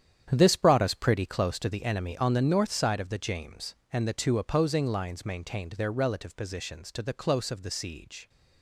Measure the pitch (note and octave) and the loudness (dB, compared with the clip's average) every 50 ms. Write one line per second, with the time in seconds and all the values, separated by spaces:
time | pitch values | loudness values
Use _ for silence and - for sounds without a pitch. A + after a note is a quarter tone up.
0 | _ _ _ _ _ - C3 B2 E3+ F#3+ - - - E3+ C#3+ A#2+ G2+ F#2 - _ | _ _ _ _ _ -2 6 8 8 6 6 6 6 6 8 8 4 0 0 _
1 | - - A2 G2 F#2+ - - - G2 F2+ - - - G#2 F#2+ G2+ - A#2+ G#2+ F#2+ | 2 2 4 4 0 -4 0 0 0 0 0 -2 -4 -4 -4 -2 -2 -2 -2 -2
2 | F2+ F2+ D2+ - B2+ B2 A#2+ B2 B2+ D3 F3 G3 G#3 - - - - A#2 G#2 G2 | -2 -4 -2 0 0 2 2 4 4 4 4 2 2 0 0 0 0 0 0 0
3 | F#2+ F2+ A2+ G2+ - - F#2+ E2 D2+ - - - - - - _ _ _ - A#2+ | -2 -6 -6 -6 -4 -4 -4 -4 -6 -10 -14 -14 -14 -14 -14 _ _ _ -4 -2
4 | A2+ A2+ G#2+ - - C#3 A#2+ B2+ A#2+ - - D3+ E3 D3+ C#3+ D#3 C#3+ B2+ A2 G2 | -2 -2 -2 -2 0 2 2 2 0 2 2 2 2 2 2 0 0 0 -2 -2
5 | F#2 F2+ F2 - - G#2+ F#2 F2 E2+ - - G#2+ F2+ E2 G2 G2 G#2+ G#2+ G#2+ B2+ | -4 -6 -8 -8 -6 -6 -6 -6 -8 -8 -8 -8 -6 -8 -4 -4 -2 -2 0 0
6 | C3+ B2+ G#2+ - - F2+ - - G#2+ F#2 F#2+ F2 - - - D#2+ D#2 - _ - | 0 0 -2 -4 -8 -14 -10 -10 -8 -8 -6 -8 -8 -10 -12 -14 -16 -12 _ -8
7 | G#2+ C3 B2+ - - E3 C#3+ B2+ - - C3 F#2+ F#2 - - - - F2+ D#2+ - | -8 -8 -8 -6 -2 -2 -2 0 -2 -6 -10 -8 -8 -8 -8 -8 -8 -10 -10 -12
8 | - - - - - _ _ _ _ _ _ _ | -16 -18 -18 -18 -18 _ _ _ _ _ _ _